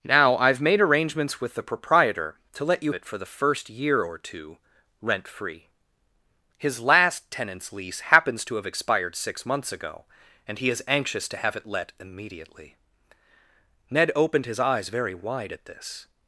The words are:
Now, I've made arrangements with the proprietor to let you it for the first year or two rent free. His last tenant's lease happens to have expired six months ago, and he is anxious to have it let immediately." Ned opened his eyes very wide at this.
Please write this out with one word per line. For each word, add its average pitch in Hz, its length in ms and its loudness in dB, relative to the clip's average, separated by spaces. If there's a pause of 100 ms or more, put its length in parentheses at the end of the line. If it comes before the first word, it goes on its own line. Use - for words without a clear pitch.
Now, 135 340 6
I've 127 240 4
made 185 200 4
arrangements 151 580 2
with 120 140 -4
the 113 100 -6
proprietor 113 760 2 (160)
to - 120 -6
let 170 160 0
you 151 120 -2
it 90 100 -8
for - 140 -10
the 95 80 -8
first - 440 -2
year 127 340 0
or 85 140 -8
two 78 400 -14 (440)
rent 107 260 -2
free. 85 400 -12 (920)
His 127 220 -4
last 165 500 4
tenant's 95 420 -8
lease 92 300 -10
happens 131 420 6
to 120 120 -6
have 101 100 -4
expired 92 500 -2
six - 280 -8
months 135 280 -6
ago, 80 340 -12 (420)
and 107 120 -8
he 127 100 2
is 117 160 -4
anxious 131 440 -2
to 101 80 -8
have 107 180 -2
it - 100 -10
let 98 340 -6
immediately." 92 760 -16 (1120)
Ned 156 260 4
opened 151 300 2
his 117 140 -4
eyes 123 280 0
very 113 260 -4
wide 104 380 -6
at - 140 -14
this. - 400 -16 (220)